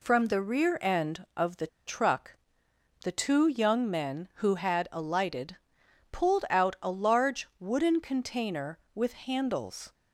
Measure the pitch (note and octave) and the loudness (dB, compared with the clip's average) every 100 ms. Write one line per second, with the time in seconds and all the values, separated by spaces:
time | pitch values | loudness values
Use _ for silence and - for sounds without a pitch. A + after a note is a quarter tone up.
0 | - A#3+ A3+ G3 G3 B3+ E4+ F4 F#3+ F3+ | 4 2 4 0 0 0 0 0 0 0
1 | D#3 E3 F#3 - E3+ F3+ A3+ _ - - | 0 -6 -10 -4 -4 -2 -10 _ -16 0
2 | G#3 B2+ - _ _ _ _ _ _ _ | 2 2 -4 _ _ _ _ _ _ _
3 | F3+ - - C#4+ D#4 A#3 G#3+ A#3 A#3 E3 | -6 -4 2 4 4 4 2 2 0 -2
4 | C#3+ C#3+ F3+ - G#3 F#3 F#3 F3 F3 E3 | -2 -6 -10 -2 0 2 0 0 -2 -6
5 | D#3 F3 F#3+ B2 C#3 - _ _ _ _ | -2 -2 0 -4 -10 -14 _ _ _ _
6 | _ - F4 G4 - F#3 F#3+ - F#3 F#3+ | _ 0 2 2 2 2 2 0 -8 -2
7 | G#3 A#3 C4+ B3+ - _ F#3 C4 E4 E4 | 2 4 2 -2 -14 _ -4 0 2 2
8 | - C4 B3+ B3 A3 D#3 C#3 E3 _ - | 0 -4 -4 -4 -4 -4 -6 -10 _ -4
9 | A#3+ - - C4 C4+ D#3+ G2+ - - _ | -4 -4 -6 -4 -2 -4 -6 -12 -18 _
10 | _ | _